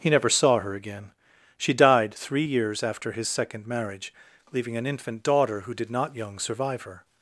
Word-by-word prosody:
He 165 - +2
never 145 -3 +5
saw 125 - +6
her 100 -2 -5
again. 100 0 -12 0.5
She - - +1
died 125 -6 +6
three 140 +2 -2
years 115 -8 -1
after 115 0 -4
his 115 +1 -4
second 110 -1 -4
marriage, 105 -5 -6 0.4
leaving 120 -2 -4
an 120 +3 -4
infant 120 -5 -7
daughter 135 -8 +3
who 120 +3 -10
did 115 0 -7
not 130 +3 -3
young 105 -4 -10
survive 125 +3 -4
her. 90 -1 -16
115 Hz, 190 wpm, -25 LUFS, 105-130 Hz, 0.5 s, saw